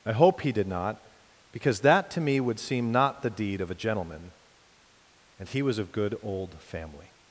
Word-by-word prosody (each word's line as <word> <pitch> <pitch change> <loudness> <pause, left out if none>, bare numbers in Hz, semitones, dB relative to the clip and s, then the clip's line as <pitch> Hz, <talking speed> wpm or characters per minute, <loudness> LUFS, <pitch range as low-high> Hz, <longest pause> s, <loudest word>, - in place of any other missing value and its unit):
I 115 - -1
hope 175 +11 +6
he 145 - 0
did 105 -5 -1
not, 95 +4 -5 0.5
because - - 0
that 195 +8 +6
to 170 - -2
me 140 -3 +2
would 120 -4 -1
seem 120 -1 -2
not 135 +3 +3
the 120 - -1
deed 100 -3 -5
of 90 - -5
a 95 - -6
gentleman, 90 -4 -5 1.1
and 95 - -14
he 135 +1 -2
was 130 -5 0
of 100 -5 -5
good 105 -2 -2
old 95 -5 -8
family. 80 -2 -14
110 Hz, 195 wpm, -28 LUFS, 95-130 Hz, 1.1 s, hope